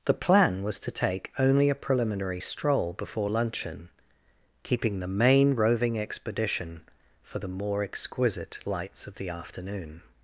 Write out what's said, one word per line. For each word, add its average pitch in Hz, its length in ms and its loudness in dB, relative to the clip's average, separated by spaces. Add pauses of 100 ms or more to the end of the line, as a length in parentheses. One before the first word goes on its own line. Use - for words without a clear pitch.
The 135 80 4
plan 135 500 4
was 104 180 -2
to - 100 -4
take 95 460 -2
only 139 320 4
a 139 60 0
preliminary 101 680 -2
stroll 101 540 -2
before 104 360 -4
luncheon, 104 640 -2 (760)
keeping 110 360 0
the 90 80 -4
main 131 480 6
roving 117 440 2
expedition 104 800 -4 (420)
for - 160 -8
the 98 100 -4
more 101 360 -2
exquisite - 840 -2
lights 95 420 -4
of 101 80 -12
the 98 140 -6
afternoon. 85 720 -8 (220)